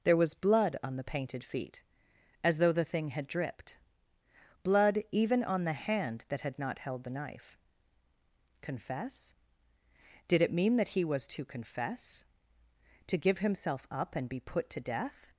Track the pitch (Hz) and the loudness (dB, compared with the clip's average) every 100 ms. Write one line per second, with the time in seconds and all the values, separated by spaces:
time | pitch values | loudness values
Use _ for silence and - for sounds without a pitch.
0 | - 170 165 - 190 220 196 135 131 131 | 6 6 6 2 4 4 4 0 -6 -6
1 | 131 143 127 127 - 131 76 - _ _ | -4 -4 -4 -8 -6 -6 -6 -12 _ _
2 | _ _ _ _ 165 156 170 165 156 165 | _ _ _ _ 0 4 4 4 0 -2
3 | 156 135 139 175 165 - - - _ _ | -4 -6 -4 -4 -4 -6 -18 -18 _ _
4 | _ _ _ - - _ 180 202 208 208 | _ _ _ -20 -20 _ 2 6 6 4
5 | - 208 220 247 226 190 170 139 - 214 | 0 0 4 2 2 0 0 -2 -2 -2
6 | 143 113 - 139 143 - 135 - 143 127 | -2 -6 -6 -4 -4 -4 -6 -6 -6 -8
7 | 127 131 147 - - - _ _ _ _ | -6 -8 -8 -12 -18 -20 _ _ _ _
8 | _ _ _ _ _ _ - 127 - 131 | _ _ _ _ _ _ -8 -8 -6 -6
9 | 247 - - _ _ _ _ _ _ _ | -6 -8 -10 _ _ _ _ _ _ _
10 | - - - 170 170 170 202 240 196 190 | -20 -20 0 2 4 2 2 2 2 0
11 | 165 139 - - 139 135 113 - 120 247 | 0 0 -2 -6 -6 -10 -10 -6 -6 -6
12 | - - - _ _ _ _ _ _ _ | -8 -8 -12 _ _ _ _ _ _ _
13 | - 175 185 190 208 196 170 135 - 135 | -4 0 2 2 0 0 -2 -4 -6 -6
14 | 170 156 123 131 - 180 - 147 127 120 | -4 -4 -4 -6 -4 -4 -2 -6 -4 -4
15 | 262 - - | -4 -8 -20